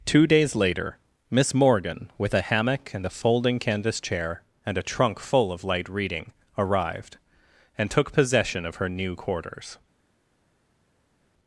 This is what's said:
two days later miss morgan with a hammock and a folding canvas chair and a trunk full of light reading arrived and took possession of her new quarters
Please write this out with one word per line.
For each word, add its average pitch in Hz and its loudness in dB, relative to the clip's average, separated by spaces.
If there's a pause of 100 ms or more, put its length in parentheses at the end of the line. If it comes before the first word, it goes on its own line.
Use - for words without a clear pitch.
two 151 6
days 156 4
later 90 -2 (320)
miss 127 2
morgan 117 2
with 101 -2
a 98 2
hammock 117 -2
and 98 -8
a 92 -4
folding 123 0
canvas 107 -2
chair 85 -6 (240)
and 98 -4
a 87 -2
trunk 113 0
full 117 2
of 87 -8
light 90 -2
reading 92 -6 (240)
arrived 95 -2 (600)
and 107 -2
took - 0
possession 120 2
of 85 -8
her 92 -4
new 92 -6
quarters - -8 (1700)